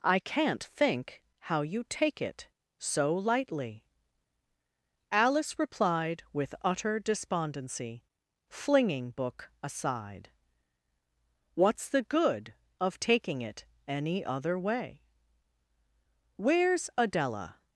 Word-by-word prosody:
'I 185 +1 +6
can't 285 - 0
think 255 - 0 0.2
how 155 -2 -1
you 195 +11 -3
take 305 +3 0
it - - -6 0.3
so 150 0 +2
lightly,' 170 - -1 1.3
Alice 265 +10 +4
replied 165 - 0
with 145 -1 -3
utter 215 +4 +1
despondency, 145 - -3 0.5
flinging 200 - +2
book 125 -1 -7
aside. 115 -9 -5 1.2
'What's 195 +6 +3
the 275 -1 +3
good 220 - +1 0.3
of 185 -1 -1
taking 200 - +2
it 110 -3 -9 0.2
any 155 +7 -2
other 135 +8 -1
way? 215 - -3 1.3
Where's 350 - +3
Adela? 140 - 0
180 Hz, 95 wpm, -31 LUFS, -, 1.3 s, I